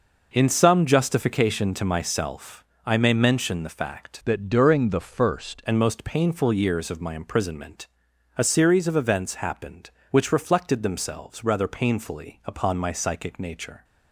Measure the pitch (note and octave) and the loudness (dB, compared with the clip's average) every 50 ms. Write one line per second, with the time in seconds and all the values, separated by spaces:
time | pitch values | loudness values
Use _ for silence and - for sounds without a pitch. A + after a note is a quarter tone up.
0 | _ _ _ _ _ _ - B2 C3 C3 - - - E3+ F3+ F3+ E3 C3 C3+ C3 | _ _ _ _ _ _ 2 2 2 4 4 6 6 6 8 6 4 4 4 4
1 | B2 - - B2+ - B2 - - A#2 A2 G#2 - G#2+ G2 F2+ - G#2 F#2 F2+ F2 | 4 2 -2 -2 -2 -2 0 2 0 0 0 0 -2 -2 -2 -2 -2 0 0 -2
2 | E2 - - - D#2+ C#2 C2+ - - - - - _ _ _ _ _ A#2+ A2+ A2+ | -2 -4 -4 -4 -4 -6 -8 -12 -16 -20 -20 -20 _ _ _ _ _ 0 0 2
3 | A#2+ A#2 A#2 A2+ A#2 B2 B2+ B2 - - G2 E2+ D#2+ D#2 - - D#2+ C#2 C#2+ - | 4 2 4 4 4 2 2 0 -2 -4 -4 -6 -6 -8 -8 -8 -8 -8 -8 -14
4 | _ - - - - A#2+ A2 G2+ G2+ G2 A2 A#2+ B2+ D3+ D#3+ C#3+ B2+ G#2+ F2 E2+ | _ -20 -20 -8 -2 -2 -2 -2 -2 0 2 4 6 6 6 4 2 2 0 -2
5 | - - - - B2 G#2+ C#2+ - - - - - _ - A2+ A2+ A2+ A2+ - - | -4 -6 -2 0 0 0 0 -4 -10 -16 -16 -10 _ -2 2 2 2 2 0 -4
6 | - - - D3+ E3 F3 E3 - D3 B2 A2 G2 G2+ F#2+ F2 E2 D#2+ - - E2 | -12 -6 -2 0 0 0 0 0 0 0 2 2 0 0 0 -2 -4 -6 -8 -8
7 | F2 E2 D#2+ D#2 E2 - - A#2 G2 F2 D#2 D2 C#2+ D2 - - - _ _ _ | -6 -8 -8 -10 -12 -2 -2 -2 -2 -2 -8 -10 -14 -16 -16 -20 -20 _ _ _
8 | _ _ _ _ _ _ _ - B2 - - D#3+ D#3+ E3+ F3 F#3 E3 E3+ D#3+ D#3 | _ _ _ _ _ _ _ -2 -2 0 2 4 4 6 4 4 2 0 -2 -2
9 | B2+ A2+ G#2 F#2 F#2 - - - - F2 - _ - C#2+ D2 - - - _ _ | 0 0 0 0 -2 -6 -8 -6 -6 -6 -6 _ -12 -16 -16 -18 -20 -20 _ _
10 | _ _ - C3+ C3 - D#3+ D3+ - - F3 F3+ - - C3+ A2+ G#2+ G2+ F2+ F2 | _ _ 2 2 2 2 -2 -2 2 0 0 0 2 -2 -4 -2 -2 -4 -4 -4
11 | - - D#2+ D#2+ C#2+ - - - A#2 A2 G#2+ G2 G2 F#2 - - B2+ A#2+ A#2 G#2+ | -6 -8 -10 -12 -16 -16 -18 -4 0 0 2 2 0 -4 -2 -2 0 0 0 -2
12 | - - D#2+ D2+ - - - _ _ - - - - F#2+ F#2 F2+ F2 F2 E2+ - | -4 -8 -12 -12 -12 -16 -20 _ _ -12 -6 -2 -2 0 0 0 -2 -4 -4 -4
13 | - - E2 - - - - - F#2 E2+ D#2+ - - - - - _ _ _ _ | -4 -4 -4 -4 -8 -12 -10 -10 -10 -10 -10 -12 -14 -16 -16 -20 _ _ _ _
14 | _ _ | _ _